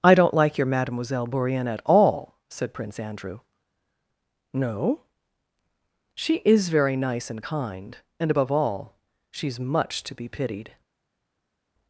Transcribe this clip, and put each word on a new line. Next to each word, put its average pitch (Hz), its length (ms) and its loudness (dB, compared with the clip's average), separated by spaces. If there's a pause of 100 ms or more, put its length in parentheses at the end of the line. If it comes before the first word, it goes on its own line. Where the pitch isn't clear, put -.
"I 180 120 10
don't 180 180 4
like 151 240 2
your 131 100 0
Mademoiselle 123 600 -2
Bourienne 127 400 -2
at 113 180 -4
all," 160 540 4 (100)
said - 240 -6
Prince 107 260 -10
Andrew. 107 420 -8 (1120)
"No? 131 480 -2 (1120)
She - 300 -2
is 208 240 4
very 139 260 2
nice 131 340 -4
and 110 140 -10
kind 113 560 -6 (240)
and, 165 100 -2
above 139 220 0
all, 135 440 -2 (360)
she's 127 300 -8
much 135 440 -4
to - 100 -12
be 120 140 -12
pitied. 110 480 -8 (1160)